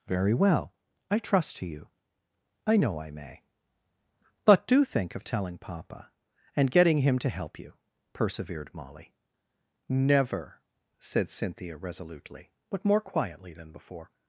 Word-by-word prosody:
"Very 95 +3 +1
well. 180 +6 +2 0.4
I 205 +2 +2
trust 195 -6 +1
to - - -7
you. 75 -4 -11 0.8
I 220 +1 +4
know 110 - +1
I 80 0 -11
may." 75 -3 -15 1.0
"But 205 -3 +8
do 270 +3 +6
think 100 - -4
of - - -9
telling 90 -3 -4
papa, 85 -3 -13 0.4
and 135 -2 +3
getting 170 +1 +6
him 135 -2 +3
to - - 0
help - - -8
you," - - -15 0.4
persevered 75 -2 -4
Molly. - - -15 0.7
"Never," 135 0 +1 0.4
said - - -1
Cynthia, 85 -2 -4
resolutely, 85 -2 -11 0.2
but 195 -1 -6
more 205 +1 +4
quietly 95 - -5
than 80 -1 -17
before. 85 0 -16
100 Hz, 140 wpm, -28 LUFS, -, 1.0 s, But